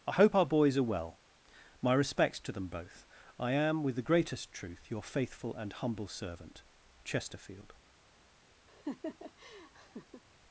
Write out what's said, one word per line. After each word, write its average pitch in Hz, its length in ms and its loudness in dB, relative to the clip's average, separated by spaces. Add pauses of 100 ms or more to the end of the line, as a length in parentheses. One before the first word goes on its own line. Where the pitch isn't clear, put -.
I 139 60 -2
hope 208 220 6
our 190 120 6
boys 147 320 6
are 131 60 4
well; 85 360 -2 (600)
my 123 100 4
respects 139 480 2
to - 140 -10
them 98 140 -6
both. 87 380 -12 (320)
I 123 140 -2
am, 156 320 0
with 131 120 0
the 127 60 -2
greatest 165 480 2
truth, - 400 -14
your 107 140 -6
faithful - 500 -4
and 104 200 -8
humble 113 340 -4
servant, - 560 -12 (400)
CHESTERFIELD. - 680 -8 (2750)